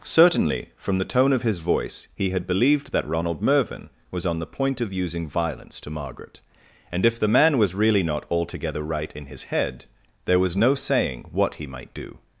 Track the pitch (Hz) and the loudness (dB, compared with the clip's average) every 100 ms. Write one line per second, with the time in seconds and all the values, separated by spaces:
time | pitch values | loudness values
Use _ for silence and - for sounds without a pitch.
0 | - - 170 156 82 62 - _ - 92 | 2 6 6 6 0 0 -6 _ -2 0
1 | 92 123 135 131 117 90 80 76 62 - | 2 2 2 2 0 -2 0 0 0 -6
2 | - - 98 92 90 92 135 147 139 87 | -8 -4 -2 0 0 2 2 2 0 -4
3 | 73 82 85 82 110 143 113 55 - _ | 0 -2 -2 0 2 2 0 -6 -14 _
4 | _ 90 87 82 82 - 135 131 113 95 | _ -4 -2 -2 -6 -2 -2 -2 -4 -2
5 | 90 85 80 85 82 64 - - - 76 | -2 -2 -2 -2 -2 -4 -12 -12 -8 -6
6 | 69 - - - _ _ _ _ _ 90 | -6 -10 -16 -18 _ _ _ _ _ 0
7 | 113 113 107 123 160 139 98 95 110 107 | 0 2 2 4 4 4 2 2 2 4
8 | 85 76 - 85 82 78 80 76 76 78 | 2 -2 -2 -2 -2 -4 -4 -4 -4 -4
9 | 78 76 71 71 - 156 80 64 - _ | -4 -8 -10 -8 -4 -2 -2 -6 -20 _
10 | _ _ - 92 92 87 120 139 - 135 | _ _ 0 2 2 2 2 2 0 0
11 | 82 62 76 85 98 - 69 65 - - | 0 -6 -6 0 0 -2 -10 -10 -12 -12
12 | 55 50 _ _ | -12 -14 _ _